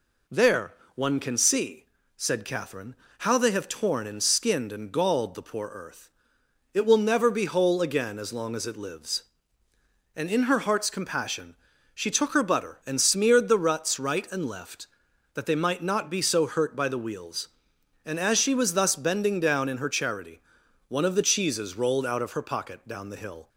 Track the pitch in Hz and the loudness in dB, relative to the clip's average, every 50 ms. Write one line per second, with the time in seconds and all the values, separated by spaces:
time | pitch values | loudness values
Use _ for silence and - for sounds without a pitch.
0 | _ _ _ _ _ _ 123 160 240 247 175 123 101 87 - _ _ _ _ - | _ _ _ _ _ _ 2 4 6 6 4 4 -2 -6 -16 _ _ _ _ -2
1 | 135 139 139 135 - 139 123 117 - - 269 262 175 104 80 - _ _ _ _ | 0 0 0 0 -2 -2 0 2 2 4 2 2 -2 -4 -8 -16 _ _ _ _
2 | _ _ _ - - - 135 113 107 - 135 113 104 - - 95 95 120 127 _ | _ _ _ -6 -2 -2 -2 -2 -4 -8 -8 -8 -8 -10 -14 -14 -14 -14 -18 _
3 | _ _ _ _ - 196 247 254 247 233 196 196 151 - - - - 202 151 120 | _ _ _ _ 0 2 2 4 4 2 2 0 -4 -4 -6 -2 0 0 0 0
4 | 107 104 104 104 - - - - - 233 196 143 117 104 104 104 107 98 101 147 | -2 -4 -4 -2 0 2 2 2 2 0 0 0 -2 -4 -8 -10 -10 -4 -2 0
5 | 180 190 170 131 113 104 90 107 - - - 110 104 104 104 101 85 80 - - | 2 2 2 2 0 -2 -6 -14 -14 -8 -8 -8 -8 -6 -10 -14 -14 -14 -18 -20
6 | - _ _ _ _ _ _ _ _ _ _ _ _ _ _ 190 214 220 226 220 | -20 _ _ _ _ _ _ _ _ _ _ _ _ _ _ 0 6 6 6 6
7 | 208 220 226 233 226 240 202 226 208 151 - 180 185 180 175 180 175 151 135 143 | 8 4 2 4 4 2 2 2 -2 0 2 4 4 4 4 2 0 0 0 0
8 | 123 110 104 104 104 98 117 120 113 113 117 113 98 117 110 107 101 95 82 78 | -2 -2 -6 -8 -8 -6 -6 -6 -4 -4 -4 -4 -6 -6 -8 -8 -10 -10 -10 -12
9 | 76 - - - - _ _ _ _ _ _ _ _ _ _ _ _ _ _ _ | -8 -6 -6 -6 -6 _ _ _ _ _ _ _ _ _ _ _ _ _ _ _
10 | _ _ _ - 156 175 202 247 254 233 277 226 170 202 214 208 - - - 143 | _ _ _ -8 -4 0 0 0 2 2 2 0 2 0 0 0 0 -4 -6 -6
11 | - - - 139 113 101 - - 90 85 85 _ _ _ _ _ _ _ _ - | -8 -4 -4 -6 -4 -4 -8 -10 -10 -18 -20 _ _ _ _ _ _ _ _ -6
12 | - 220 - - 294 277 - 302 240 180 170 123 92 85 85 - _ - 135 131 | -4 -2 0 0 0 2 2 0 2 4 2 0 0 -6 -16 -14 _ -4 0 2
13 | - - - 190 208 226 240 240 214 190 226 202 165 160 160 156 - - - - | 2 2 4 4 6 6 6 6 6 4 2 4 4 2 0 0 -2 -4 -4 -2
14 | 131 139 147 185 214 - 190 190 165 120 104 92 85 - - - - _ _ _ | -2 -2 -2 -2 -4 -4 -6 -4 -4 -4 -6 -8 -12 -16 -16 -18 -18 _ _ _
15 | _ _ _ _ _ _ _ - 123 - 156 151 170 175 180 180 170 185 196 214 | _ _ _ _ _ _ _ -8 -2 0 0 2 2 0 -2 -2 -2 -2 -2 -2
16 | 170 151 185 190 165 - - 170 156 - - 160 156 147 - - 139 135 131 123 | -2 -4 -4 -2 0 2 2 2 2 2 2 0 0 0 0 -2 -2 -2 -2 -4
17 | 113 113 104 92 87 85 82 - - - _ _ _ _ _ _ _ _ _ _ | -4 -6 -8 -8 -10 -10 -10 -10 -10 -10 _ _ _ _ _ _ _ _ _ _
18 | _ 156 156 165 180 208 226 208 - 269 269 247 254 190 170 190 190 190 - 147 | _ -8 -4 -2 0 2 2 2 2 2 2 2 2 2 4 2 2 2 0 0
19 | 131 165 185 208 202 208 202 185 160 156 147 139 135 135 131 123 139 143 - - | 0 0 0 2 0 0 2 2 2 4 4 2 0 -2 -4 -4 -4 -4 -4 -2
20 | 143 127 107 98 87 82 82 _ _ _ _ _ _ _ _ _ _ _ 120 139 | -2 -4 -4 -6 -10 -14 -18 _ _ _ _ _ _ _ _ _ _ _ -2 0
21 | 160 185 180 202 190 - - 208 196 160 117 110 107 95 87 101 123 123 131 135 | 0 2 2 2 2 2 0 2 0 -2 -2 -2 -6 -8 -4 -2 0 2 2 0
22 | 131 123 120 120 120 110 - 156 143 - 143 110 95 - 92 - _ 110 113 101 | 0 0 -2 -2 -2 -4 -4 -8 -4 -4 -4 -4 -4 -8 -14 -16 _ -12 -10 -10
23 | 101 101 101 95 110 101 85 82 78 _ _ | -10 -10 -12 -10 -12 -12 -12 -14 -18 _ _